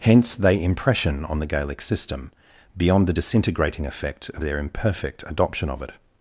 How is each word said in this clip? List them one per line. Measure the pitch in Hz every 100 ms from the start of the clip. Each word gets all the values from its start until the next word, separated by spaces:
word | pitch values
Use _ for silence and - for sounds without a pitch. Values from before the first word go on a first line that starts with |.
Hence | - 117 117
they | - 98 95
impression | 87 90 - 117 82 71
on | 78 76
the |
Gaelic | 73 76 71 71
system, | - - - 67 65 _ _ _ _
beyond | 92 85 95
the | 90
disintegrating | 82 - 113 104 82 76 -
effect | 71 - 73 - -
of | -
their | 76 73
imperfect | 73 - 110 90 69 - -
adoption | 76 92 - 76
of | 65
it. | 65 - _ _